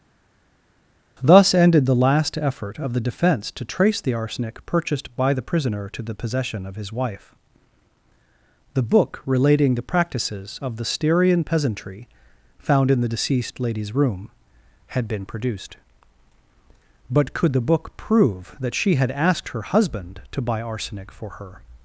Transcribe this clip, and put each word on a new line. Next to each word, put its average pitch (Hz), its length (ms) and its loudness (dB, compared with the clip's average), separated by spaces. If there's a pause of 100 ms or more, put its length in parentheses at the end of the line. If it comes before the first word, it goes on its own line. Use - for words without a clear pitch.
(1200)
Thus 185 300 8
ended 170 340 6
the 127 100 4
last 139 420 2
effort 131 400 -4
of 135 160 -6
the 123 60 0
defense 120 520 0
to - 120 -12
trace 208 360 0
the 127 140 -2
arsenic 113 520 -6
purchased - 500 -2
by 135 180 2
the 127 80 -2
prisoner 107 480 -2
to - 140 -10
the 110 100 -8
possession 113 500 -4
of 95 120 -10
his 104 160 -10
wife. 113 420 -6 (1400)
The 131 100 0
book 160 420 2
relating 131 480 4
the 117 80 -2
practices 113 760 -4
of 123 160 -6
the 113 80 -6
Styrian 175 600 2
peasantry 117 640 -4 (480)
(found 135 320 2
in 131 100 4
the 120 80 0
deceased 123 540 -2
lady's 107 320 -4
room) 117 360 0 (580)
had 120 200 -4
been 104 160 -4
produced. 110 540 -6 (1300)
But 135 220 2
could 151 220 0
the 127 80 2
book 151 340 0
prove 117 640 2
that 127 140 -4
she 185 220 2
had 127 160 2
asked 160 380 0
her 110 120 -6
husband 101 580 -2 (120)
to 131 100 -4
buy 113 180 -2
arsenic 107 500 -8
for 107 200 -14
her? 92 320 -16 (220)